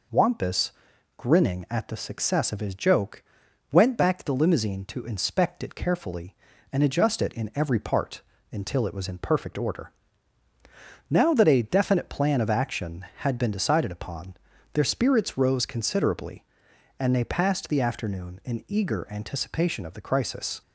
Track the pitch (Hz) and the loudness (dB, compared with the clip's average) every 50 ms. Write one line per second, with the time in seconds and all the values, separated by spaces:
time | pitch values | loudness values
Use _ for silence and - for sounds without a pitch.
0 | _ _ 110 123 185 240 233 - - 90 92 - - - _ _ _ _ _ _ | _ _ 2 4 4 4 2 0 -2 -2 0 -2 -4 -4 _ _ _ _ _ _
1 | _ _ _ - - 120 147 190 165 101 90 90 - _ 120 113 - - 113 104 | _ _ _ -6 2 4 4 6 6 4 0 -4 -6 _ -4 -4 -4 -4 -8 -8
2 | - - - - - - 190 165 135 - 113 95 107 101 92 - - 185 180 117 | -8 -10 -6 -6 -2 0 0 0 0 0 -4 -4 -4 -4 -4 0 2 4 4 4
3 | 101 - - - _ _ _ _ _ _ _ _ _ _ - 165 220 269 247 - | 2 -2 -8 -20 _ _ _ _ _ _ _ _ _ _ 4 6 6 6 4 2
4 | 156 185 180 - - - 135 127 151 180 175 123 107 104 95 95 98 - - 127 | 2 2 2 -2 -2 -2 0 2 4 4 4 4 2 -2 -2 -4 -8 -8 -8 -8
5 | - 117 113 98 - - - - 180 - - _ - - - - - 180 180 - | -6 -6 -6 -4 -6 -2 0 0 0 0 0 _ -10 -10 -6 -4 -2 -2 -2 -2
6 | - - 87 87 85 90 _ _ _ _ _ _ _ _ - 135 147 139 - 170 | -2 -6 -6 -6 -8 -10 _ _ _ _ _ _ _ _ 2 2 2 4 4 2
7 | 196 226 - - 104 90 - 113 110 104 _ 143 151 143 127 107 - - - 107 | 2 2 2 0 -2 -2 -2 -4 -6 -4 _ -4 0 2 0 0 0 0 0 0
8 | - - - - _ _ _ _ _ _ - 104 98 - - 135 117 95 - 98 | 0 -2 -10 -18 _ _ _ _ _ _ -8 -8 -6 -2 -2 -2 -2 -2 -4 -4
9 | 92 98 92 87 - - 160 143 - - _ 101 120 110 - - - - _ _ | -6 -6 -8 -8 0 0 0 0 0 -6 _ -4 -4 -4 -4 -6 -12 -14 _ _
10 | _ _ _ _ _ _ _ _ _ _ _ _ _ - _ - - - - - | _ _ _ _ _ _ _ _ _ _ _ _ _ -20 _ -20 -20 -20 -20 -20
11 | _ _ 143 185 262 339 311 240 208 165 139 127 110 - - 196 190 - 196 175 | _ _ 2 2 4 4 4 6 6 6 6 4 2 2 2 0 2 2 0 0
12 | - _ - - 143 151 147 127 110 107 107 113 139 - - - 92 85 82 87 | 0 _ -4 -2 0 0 2 0 2 2 2 0 0 -2 -4 -6 -6 -6 -8 -10
13 | 95 - - - - 139 127 117 127 113 101 92 - - 147 165 139 98 87 - | -12 -14 -16 -4 -4 -4 -2 0 -2 -2 -2 -2 0 2 2 2 2 -2 -6 -8
14 | - - 87 80 87 95 90 _ _ _ _ - _ _ _ 147 143 - - _ | -8 -8 -8 -10 -10 -12 -16 _ _ _ _ -20 _ _ _ 0 0 0 0 _
15 | 233 269 277 233 190 - - 135 131 131 131 127 - - - 117 104 - - 196 | 2 4 4 2 0 0 0 0 2 2 2 0 -2 -4 -4 -4 -4 -2 0 2
16 | - 107 87 - 87 82 - - _ _ _ _ _ _ _ _ _ _ _ _ | 2 2 0 0 -6 -10 -10 -12 _ _ _ _ _ _ _ _ _ _ _ _
17 | 135 127 127 123 120 - - - 180 196 185 - - - 156 139 123 120 113 - | 0 0 2 0 0 -2 -2 0 0 0 0 -2 -2 -2 0 0 2 0 -2 -2
18 | - 104 95 92 90 90 90 95 _ 120 117 117 - - 202 214 208 160 113 90 | -4 -4 -4 -4 -6 -8 -12 -10 _ -6 -6 -6 -6 -4 -2 -2 0 0 -2 -4
19 | - - 104 107 104 - - - - - - 156 170 170 - - 90 82 - 107 | -4 -6 -8 -8 -6 -6 -6 -6 -6 -4 -2 -2 -2 0 -2 -6 -8 -8 -10 -12
20 | - - 135 139 143 - - - - - - - _ _ | -4 -2 0 0 0 -4 -8 -8 -10 -10 -10 -10 _ _